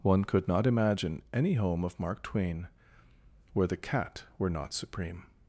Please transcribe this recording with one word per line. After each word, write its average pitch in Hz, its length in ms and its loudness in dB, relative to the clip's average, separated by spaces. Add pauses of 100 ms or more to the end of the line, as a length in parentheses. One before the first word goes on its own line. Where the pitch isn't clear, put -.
One 98 240 4
could - 220 2
not 92 180 2
imagine 107 560 2 (100)
any 170 220 0
home 90 300 0
of 87 160 -6
Mark 90 240 -4
Twain 87 460 -4 (840)
where 92 140 4
the 90 100 -2
cat - 460 -4 (160)
were 95 100 0
not 76 240 -4
supreme. 87 540 -8 (220)